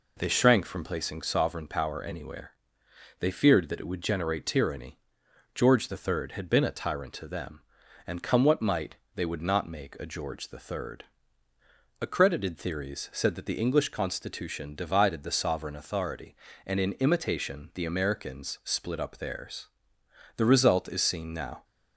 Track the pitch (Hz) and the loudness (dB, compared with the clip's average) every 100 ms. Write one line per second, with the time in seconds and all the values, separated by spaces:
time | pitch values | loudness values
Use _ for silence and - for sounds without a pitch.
0 | _ - 87 - 123 113 - 92 76 82 | _ -6 -2 4 6 6 2 -8 -4 -4
1 | - 80 - 90 82 82 78 85 78 73 | -4 -6 -2 0 0 -2 -6 -2 -2 -4
2 | - 82 69 - - _ _ _ _ - | -6 -8 -8 -10 -14 _ _ _ _ -20
3 | - _ 92 - 143 113 82 82 82 92 | -20 _ -2 4 8 8 4 -6 -6 -4
4 | - 98 82 80 - 139 98 71 64 - | -2 0 0 -2 0 0 0 -2 -10 -16
5 | _ _ _ _ _ - 127 127 - 95 | _ _ _ _ _ 4 6 6 2 -6
6 | - 85 67 - 90 127 139 - 87 73 | -2 -2 -2 -8 2 2 2 -2 -4 -4
7 | 67 - 76 87 67 76 _ _ _ - | -6 -12 -8 -8 -8 -14 _ _ _ -16
8 | - 87 - 123 139 156 110 85 78 - | -8 -8 4 6 6 4 2 0 -2 -10
9 | _ - 87 82 85 98 - 78 71 - | _ -4 -2 0 2 0 0 -10 -12 -10
10 | 80 85 71 - - - - 82 58 57 | -10 -6 -8 -8 -10 -12 -8 -6 -6 -10
11 | - _ _ _ _ _ _ _ _ _ | -18 _ _ _ _ _ _ _ _ _
12 | 113 - 190 160 95 80 92 76 69 71 | -8 4 4 4 -4 -4 -6 -4 -6 -8
13 | - - 110 87 - 85 117 143 - - | -8 0 0 0 -4 0 2 2 0 -2
14 | 95 - 101 - 85 - 73 73 85 95 | -2 -2 -6 -8 -8 -8 -8 -8 0 4
15 | 101 80 78 - 90 80 78 73 - 101 | 4 2 -4 -2 0 -2 -4 -8 -4 -4
16 | 87 73 82 _ - - - 98 95 - | -2 -6 -12 _ -20 -18 -4 0 0 2
17 | 135 170 - 80 - 71 73 - 82 90 | 2 2 0 -4 -4 -10 -10 -4 -2 0
18 | 98 104 73 67 67 - - - - 80 | 0 0 -6 -8 -8 -8 -4 -2 -2 -4
19 | 73 - 71 64 - - - _ _ _ | -4 -6 -8 -8 -10 -14 -16 _ _ _
20 | _ - - - 113 131 123 92 - - | _ -20 -16 0 6 8 8 6 0 -2
21 | - 85 80 82 64 - _ _ _ | -2 -2 -6 -6 -6 -8 _ _ _